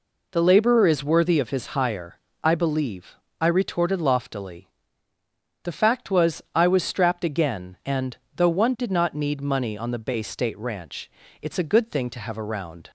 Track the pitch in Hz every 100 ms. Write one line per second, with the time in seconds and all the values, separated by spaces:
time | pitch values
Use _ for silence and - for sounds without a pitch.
0 | _ _ _ 170 170 190 214 240 190 151
1 | 143 165 165 160 120 135 - 143 127 101
2 | 85 - _ _ 156 165 165 151 139 92
3 | - - _ _ 165 170 196 - 170 185
4 | 151 127 - 104 95 87 95 _ _ _
5 | _ _ _ _ _ _ - - 220 247
6 | - 185 170 - - 160 180 185 - -
7 | 175 180 170 143 147 101 92 92 - 135
8 | 131 - _ - 175 170 240 247 233 185
9 | 170 151 147 143 143 135 120 104 117 120
10 | 110 113 107 - 120 98 120 101 82 -
11 | - _ - _ 156 - 156 220 226 143
12 | 123 113 107 107 104 107 87 85 82